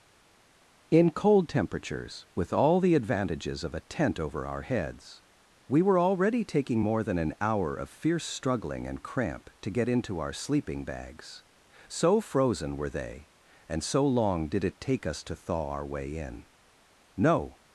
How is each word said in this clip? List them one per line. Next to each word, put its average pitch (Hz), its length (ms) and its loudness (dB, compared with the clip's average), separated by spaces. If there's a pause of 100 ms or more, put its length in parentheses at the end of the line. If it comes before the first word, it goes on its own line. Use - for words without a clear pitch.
(880)
In 165 200 8
cold 196 400 4
temperatures 76 840 -4
with 90 160 -2
all 147 300 4
the 175 140 4
advantages 95 680 -2
of 71 120 -6
a 80 80 -8
tent - 360 -2
over 73 280 -4
our 69 160 -6
heads 71 600 -6 (460)
we 147 140 4
were 190 160 4
already 190 480 2
taking 131 340 0
more 110 240 2
than 101 160 0
an 80 240 0
hour 98 340 0
of 76 140 -8
fierce 160 340 -2
struggling 80 640 -4
and 65 160 -8
cramp 85 480 -6 (120)
to 104 100 -6
get 117 180 0
into 107 300 -2
our 71 120 -4
sleeping 76 540 -4
bags 64 580 -14 (440)
so 196 340 2
frozen 82 560 0
were 71 140 -4
they 65 380 -8 (380)
and 80 160 -2
so 143 220 2
long 104 420 2
did 95 160 0
it 90 160 -2
take - 280 -2
us 80 160 -6
to 82 120 -8
thaw 80 360 -4
our 71 160 -6
way 71 320 -6
in. 64 260 -10 (720)
No! 101 400 2 (160)